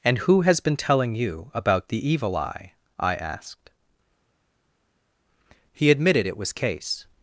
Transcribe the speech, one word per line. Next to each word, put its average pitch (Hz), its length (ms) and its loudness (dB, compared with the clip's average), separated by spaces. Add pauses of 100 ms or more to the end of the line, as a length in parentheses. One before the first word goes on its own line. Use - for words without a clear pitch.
"'And 123 160 0
who 190 220 4
has 175 180 4
been 151 180 0
telling 127 380 0
you 92 380 -6
about 95 360 0
the 110 180 -4
Evil 127 280 -2
Eye?' - 380 -8 (260)
I 90 160 -2
asked. - 540 -12 (2000)
"He 147 160 4
admitted 147 380 4
it 92 120 -4
was 101 140 -8
Case. - 540 -6 (160)